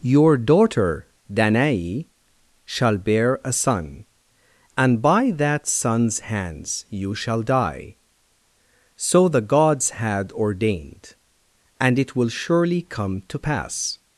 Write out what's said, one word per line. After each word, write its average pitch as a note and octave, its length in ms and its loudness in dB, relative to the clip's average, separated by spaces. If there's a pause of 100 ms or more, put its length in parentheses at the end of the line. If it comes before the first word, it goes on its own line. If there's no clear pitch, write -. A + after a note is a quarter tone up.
Your D3 320 6
daughter A#2+ 680 2 (260)
Danae A2 760 0 (580)
shall A2 320 0
bear A2 480 0
a B2+ 80 -4
son, E2+ 520 -4 (720)
and B2+ 240 2
by G3 300 2
that D3 380 -2
son's A2+ 540 0
hands F2+ 680 -8
you G2 240 -6
shall A2+ 300 -4
die. G#2+ 540 -4 (960)
So F#3 320 4
the C#3+ 140 2
Gods C#3+ 480 2
had G2+ 420 -4
ordained, G2+ 840 -4 (680)
and B2+ 180 2
it C3+ 160 -2
will B2 140 0
surely E3+ 520 0
come G2 460 -6
to - 100 -10
pass. C#3 600 -6 (180)